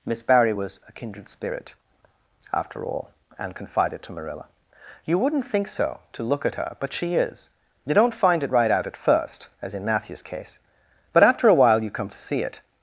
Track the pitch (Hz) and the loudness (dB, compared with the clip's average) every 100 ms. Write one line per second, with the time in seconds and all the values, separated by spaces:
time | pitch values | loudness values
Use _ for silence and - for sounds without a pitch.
0 | - 113 - 127 117 101 98 - - - | -4 -4 4 4 4 0 -6 -8 -18 -12
1 | 117 101 - - 101 80 - _ _ _ | -12 -12 -16 -10 -8 -8 -10 _ _ _
2 | _ _ _ _ - - 82 - 95 - | _ _ _ _ -6 -4 -4 -8 -8 -8
3 | - _ _ - 95 90 98 - 85 85 | -10 _ _ -12 -10 -10 -6 -2 -2 -4
4 | - 85 78 76 - _ _ _ - - | -12 -10 -10 -10 -14 _ _ _ -20 -14
5 | - 175 262 294 - 202 202 - 80 - | -2 0 2 0 -2 -2 -2 -2 -4 -4
6 | _ - 117 143 117 - - - 135 - | _ -8 -2 0 -2 -4 -8 -6 -8 -4
7 | 175 175 101 - - _ _ _ 139 160 | -2 0 0 -4 -20 _ _ _ 0 2
8 | 240 233 185 170 143 123 113 98 92 - | 2 2 2 2 2 2 4 2 0 -2
9 | - 104 - - - _ 98 101 101 110 | 2 2 0 -12 -20 _ -8 -6 -2 -2
10 | - - - 87 - - _ _ _ _ | -4 -14 -10 -10 -10 -20 _ _ _ _
11 | _ 165 208 247 233 160 123 110 110 - | _ 6 6 6 6 8 6 4 0 -6
12 | 104 - - 139 80 - _ _ | -8 -10 -4 -4 -4 -8 _ _